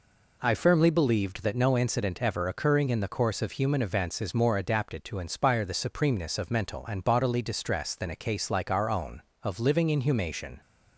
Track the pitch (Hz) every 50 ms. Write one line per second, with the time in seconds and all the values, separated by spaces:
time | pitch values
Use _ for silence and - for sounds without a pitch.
0 | _ _ _ _ _ _ _ _ - 120 110 - - 175 180 160 160 170 156 170
1 | 151 120 113 104 98 92 95 - - 107 104 123 123 135 131 123 123 117 - 120
2 | 101 95 87 - 120 110 - 90 87 90 - - - 147 147 147 147 127 123 110
3 | 98 95 - - 120 113 104 - 113 98 - - 135 139 147 139 117 92 90 101
4 | 90 85 - - 110 92 - 113 117 120 107 98 92 - 110 107 107 - - 78
5 | _ - 107 95 87 82 - - - 135 123 117 107 90 90 - - 113 _ -
6 | 151 147 123 98 82 80 - - 90 - 117 113 98 - - 69 - - 104 95
7 | 92 120 120 120 127 123 120 123 113 117 110 - - - 104 80 73 - - _
8 | 95 85 80 _ - 117 110 95 - - 98 95 90 - 95 98 107 113 110 92
9 | 78 58 58 78 - _ _ _ - 107 90 101 117 135 147 165 165 160 151 147
10 | 117 147 139 110 92 80 78 - - 69 - 69 _ _ _ _ _ _ _